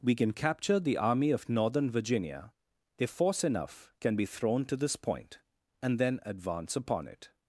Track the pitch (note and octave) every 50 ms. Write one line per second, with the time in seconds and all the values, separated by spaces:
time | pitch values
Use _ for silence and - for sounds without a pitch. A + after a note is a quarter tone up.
0 | - B2 B2 A2+ A#2+ A2 G#2+ - - G#2 - - - - G3+ G3 F3 D3 A#2 -
1 | G#2 A2+ B2 B2+ C#3+ D3+ C3+ A2 - - A#2 A2+ A2 A2+ B2 D3 C#3+ B2+ A2+ A#2+
2 | A2 A2 B2 A2 F2 D2+ C#2 C#2+ - A2 _ _ _ _ _ _ _ _ _ -
3 | B2+ - - - E3+ F#3+ F#3+ - - D#3+ A#2+ F2 C#2+ - - - - - _ _
4 | - A#2+ G#2+ G#2 G#2 - - - - A2 A2+ C3 C#3 - C#3+ B2+ C#3+ C#3+ - -
5 | - A#2+ F2 B1 - _ - - _ _ _ _ _ _ _ _ - B2+ B2 A2+
6 | B2+ B2+ C3 - - G#2 G2+ F#2+ F2 F#2 E2+ E2+ E2 - - C3+ B2+ - B2 F2
7 | D2 A#1 - _ - - _ _ _